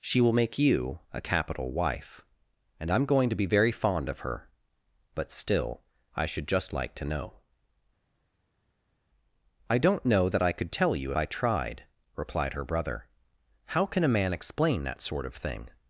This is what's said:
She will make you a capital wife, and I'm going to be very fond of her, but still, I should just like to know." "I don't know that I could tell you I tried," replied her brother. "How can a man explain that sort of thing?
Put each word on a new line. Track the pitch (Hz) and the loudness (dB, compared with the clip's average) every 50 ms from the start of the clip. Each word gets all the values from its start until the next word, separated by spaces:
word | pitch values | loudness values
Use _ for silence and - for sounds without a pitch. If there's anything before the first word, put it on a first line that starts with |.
She | - - - 127 | -4 2 4 4
will | 120 117 113 | 4 6 6
make | 120 120 110 - | 4 2 0 0
you | - 147 143 98 67 62 65 69 - - _ - | 2 4 4 4 2 0 -2 -6 -8 -12 _ -10
a | 67 | -8
capital | - - 90 82 76 - - - 65 64 | -4 0 0 0 0 -2 -4 -4 -4 -4
wife, | 65 82 87 78 60 - - - - - - _ _ _ _ _ _ _ _ _ _ _ | -2 0 0 0 -2 -4 -10 -16 -20 -20 -20 _ _ _ _ _ _ _ _ _ _ _
and | 80 82 | -2 0
I'm | 90 113 139 | 2 2 2
going | 135 143 135 131 120 | 4 4 4 4 2
to | 110 | 0
be | 95 101 | 0 0
very | 85 104 101 110 120 | 2 4 4 4 4
fond | 120 - - 104 92 82 69 67 | 2 0 0 0 0 0 -2 -4
of | 69 - | -6 -6
her, | - 65 58 - - - _ _ _ _ _ _ _ _ _ _ _ _ _ | -6 -6 -6 -6 -10 -18 _ _ _ _ _ _ _ _ _ _ _ _ _
but | 80 78 - | -6 -4 -2
still, | - - - - 104 85 64 58 - - _ _ _ _ _ _ _ | -2 -2 0 2 2 2 2 -2 -6 -10 _ _ _ _ _ _ _
I | - 80 | -4 -4
should | 80 - - 73 | -2 -4 -6 -2
just | - 95 95 - - - | 0 0 0 0 0 -2
like | 69 65 - - | -4 -4 -4 -6
to | - 71 | -8 -4
know." | 71 78 73 - - - - _ _ _ _ _ _ _ _ _ _ _ _ _ _ _ _ _ _ _ _ _ _ _ _ _ _ _ _ _ _ _ _ _ _ _ _ _ _ _ _ _ _ _ _ _ _ | -4 -2 -4 -4 -6 -12 -20 _ _ _ _ _ _ _ _ _ _ _ _ _ _ _ _ _ _ _ _ _ _ _ _ _ _ _ _ _ _ _ _ _ _ _ _ _ _ _ _ _ _ _ _ _ _
"I | 117 | 0
don't | 127 139 180 202 - - | 4 4 2 2 2 2
know | 127 110 95 90 92 | 4 4 4 4 4
that | 95 92 | 2 2
I | 90 90 85 | 2 0 0
could | - 90 87 | -2 -6 -6
tell | - - 190 170 107 | 0 0 0 0 0
you | 71 67 67 67 | 0 -2 -2 -2
I | 76 78 | -2 -2
tried," | - - - - 120 110 80 64 57 - - - _ _ _ _ _ _ | -2 -4 -2 0 0 0 0 -2 -4 -8 -12 -16 _ _ _ _ _ _
replied | - 76 - - 82 71 65 - | -8 -8 -4 -2 -2 -2 -2 -4
her | 71 69 | -6 -4
brother. | 67 82 82 78 73 58 55 - _ _ _ _ _ _ _ _ _ _ _ _ - - | -2 -2 -2 -2 -2 -6 -8 -10 _ _ _ _ _ _ _ _ _ _ _ _ -4 -2
"How | 160 190 | -2 0
can | 190 - 190 170 | 0 2 2 4
a | 139 117 | 4 4
man | 104 95 92 | 4 2 0
explain | 90 85 - - - - 156 165 127 85 69 | -2 -2 -4 -6 0 0 0 2 2 0 -2
that | 65 - - | -4 -4 -2
sort | - - - 71 67 | -2 -2 -2 -4 -4
of | 64 - | -6 -8
thing? | - - 76 60 53 57 - - _ _ | -6 -8 -6 -6 -8 -12 -16 -20 _ _